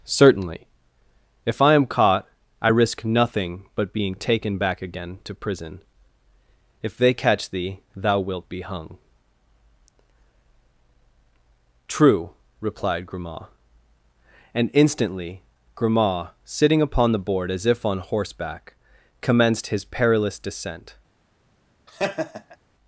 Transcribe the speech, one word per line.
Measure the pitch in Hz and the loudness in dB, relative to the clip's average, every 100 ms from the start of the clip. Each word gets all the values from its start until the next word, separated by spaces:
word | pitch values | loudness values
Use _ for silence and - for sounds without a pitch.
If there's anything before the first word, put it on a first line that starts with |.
"Certainly. | - - 139 101 90 80 _ _ _ _ _ _ _ _ | -6 8 8 8 -4 -10 _ _ _ _ _ _ _ _
If | - - | -6 2
I | 143 | 4
am | 151 | 4
caught, | 135 - 104 95 - _ _ _ | 2 2 4 4 -2 _ _ _
I | 110 | 2
risk | 117 117 - | 4 2 0
nothing | 110 117 117 107 90 90 - | -2 0 2 -2 -4 -8 -10
but | - 101 | -6 -4
being | 113 101 | -4 -4
taken | 95 - 113 107 98 | -4 -2 -2 -2 -2
back | 95 92 | -2 -4
again | 92 90 87 95 | -8 -10 -12 -14
to | - | -14
prison. | 101 110 90 82 87 _ _ _ _ _ _ _ _ _ _ | -10 -8 -8 -10 -16 _ _ _ _ _ _ _ _ _ _
If | 113 - | -10 2
they | 127 | 2
catch | 127 127 104 - | 2 0 0 -2
thee, | 95 90 95 _ | -6 -8 -10 _
thou | 98 104 101 | -4 0 0
wilt | 95 90 - | -2 -8 -8
be | 92 | -12
hung." | 90 90 80 90 _ _ _ _ _ _ _ _ _ _ _ _ _ _ _ _ _ _ _ _ _ _ _ _ _ _ _ _ - | -10 -10 -12 -20 _ _ _ _ _ _ _ _ _ _ _ _ _ _ _ _ _ _ _ _ _ _ _ _ _ _ _ _ -12
"True," | - 147 98 85 _ _ _ | 4 4 4 -4 _ _ _
replied | 107 - 101 85 | -10 -4 -4 -4
Grimaud. | 92 92 85 80 - _ _ _ _ _ _ _ _ _ _ | -8 -10 -10 -12 -16 _ _ _ _ _ _ _ _ _ _
And | 117 120 | -2 2
instantly, | 143 151 - 107 92 85 92 _ _ _ | 4 4 2 -4 -4 -10 -12 _ _ _
Grimaud, | - 113 113 104 90 85 _ | -4 0 2 2 0 -8 _
sitting | - - 147 156 | -14 0 2 4
upon | 147 - 120 | 0 2 2
the | 110 | 2
board | 92 95 90 | -2 -4 -2
as | 92 | -2
if | 110 117 | 0 0
on | 110 95 | -2 -4
horseback, | 87 107 98 - 80 78 - _ _ _ _ _ | -4 -6 -6 -8 -10 -10 -18 _ _ _ _ _
commenced | - 120 117 113 | 0 2 4 0
his | - 101 | -4 -6
perilous | - - 120 113 104 - | -6 -2 0 2 0 -6
descent. | 101 - 95 82 - - _ _ _ _ _ _ _ _ _ - 190 - 160 - _ - _ _ | -12 -10 -10 -12 -18 -20 _ _ _ _ _ _ _ _ _ -8 -6 -6 -10 -12 _ -20 _ _